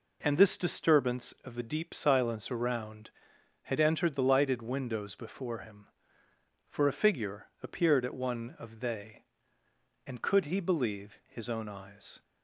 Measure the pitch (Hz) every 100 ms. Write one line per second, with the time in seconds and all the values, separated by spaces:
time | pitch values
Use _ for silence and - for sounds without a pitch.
0 | _ _ 151 143 190 - 175 - - 151
1 | 127 123 - - 131 120 117 151 165 -
2 | 151 135 120 113 - 120 120 120 110 107
3 | 107 _ _ _ _ _ - 135 156 160
4 | 170 139 131 135 139 120 113 135 123 110
5 | 101 - 110 - 123 113 107 104 101 _
6 | _ _ _ _ _ _ _ - 143 -
7 | 214 156 104 104 - _ - - 170 143
8 | 123 131 127 117 117 170 113 110 123 110
9 | 107 - _ _ _ _ _ _ _ _
10 | - 123 - 196 143 190 175 165 117 101
11 | 104 - _ - 113 113 107 98 95 101
12 | - - _ _